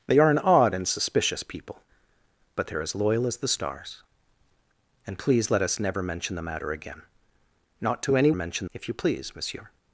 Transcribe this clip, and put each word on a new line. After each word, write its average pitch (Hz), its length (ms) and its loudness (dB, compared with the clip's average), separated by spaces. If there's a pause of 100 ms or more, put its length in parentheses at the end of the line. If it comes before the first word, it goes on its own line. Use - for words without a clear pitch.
"They 131 120 6
are 156 100 8
an 151 100 4
odd 139 340 6
and 92 140 -4
suspicious - 560 -2
people, - 380 -14 (720)
but 87 120 -4
they're 80 140 -4
as 80 140 -6
loyal 110 320 2
as 117 100 -4
the 131 100 -6
stars. - 560 -6 (1040)
And 98 100 -8
please 117 320 2
let 104 120 4
us 90 180 -2
never 98 220 -2
mention 87 340 -6
the 85 60 -6
matter 80 300 -6
again - 300 -10 (800)
not 120 220 -2
to - 120 2
any 139 180 6
mention, 90 400 -4
if - 140 -12
you 123 60 -6
please, - 420 -4
Monsieur!" - 340 -12 (240)